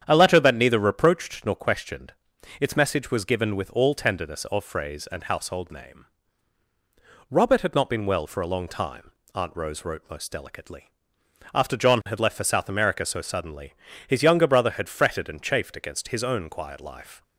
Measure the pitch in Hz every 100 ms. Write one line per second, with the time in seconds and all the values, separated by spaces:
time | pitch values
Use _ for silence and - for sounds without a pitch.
0 | - 156 185 170 135 117 123 117 101 -
1 | 165 175 - - 107 90 - 107 - 65
2 | 65 _ _ _ - - 139 151 143 147
3 | - 120 95 113 110 98 95 120 135 147
4 | 123 92 76 76 - 101 - 87 73 73
5 | - 90 - 90 - 90 87 71 64 67
6 | _ _ _ _ _ _ _ _ _ _
7 | _ - _ 143 240 262 - 143 131 113
8 | 101 92 76 - 87 92 90 - 85 62
9 | - _ _ 101 87 85 78 76 87 80
10 | _ 73 - 78 67 - - - _ _
11 | _ _ _ _ - 123 131 123 127 120
12 | 104 110 110 - - 104 - 101 107 -
13 | 87 87 - 90 78 73 71 _ - -
14 | - 131 151 170 165 131 117 - 101 -
15 | 143 - 82 76 - 131 - - - 71
16 | - 117 123 120 80 - 73 69 73 64
17 | - - _